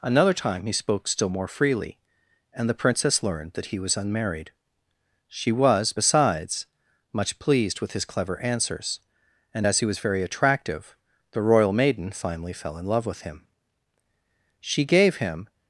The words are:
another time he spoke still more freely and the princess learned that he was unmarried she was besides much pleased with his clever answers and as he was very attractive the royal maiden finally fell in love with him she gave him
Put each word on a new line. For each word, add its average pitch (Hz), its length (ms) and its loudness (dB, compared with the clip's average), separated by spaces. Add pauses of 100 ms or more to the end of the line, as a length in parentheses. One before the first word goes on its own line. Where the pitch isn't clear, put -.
another 151 300 4
time 95 320 -4
he 107 80 -2
spoke - 340 -2
still - 220 0
more 92 180 -2
freely 135 520 -2 (540)
and 117 160 0
the 120 120 -2
princess 131 420 2
learned 82 300 -4
that - 140 -8
he 98 120 -4
was 95 180 -2
unmarried 101 520 -2 (760)
she - 240 -2
was 113 420 4
besides 107 760 0 (460)
much - 280 -4
pleased 120 400 2
with - 140 -6
his 98 100 -4
clever 92 340 -6
answers - 600 -4 (520)
and 104 140 -2
as 101 160 2
he 117 60 0
was 104 200 -4
very 98 160 0
attractive - 760 -2 (340)
the 110 100 -4
royal 110 300 6
maiden 110 400 0
finally 85 400 -6
fell 80 240 -10
in 87 100 -10
love 113 200 0
with 98 160 -8
him 78 260 -12 (1120)
she - 240 -2
gave 180 320 6
him 87 320 -4 (220)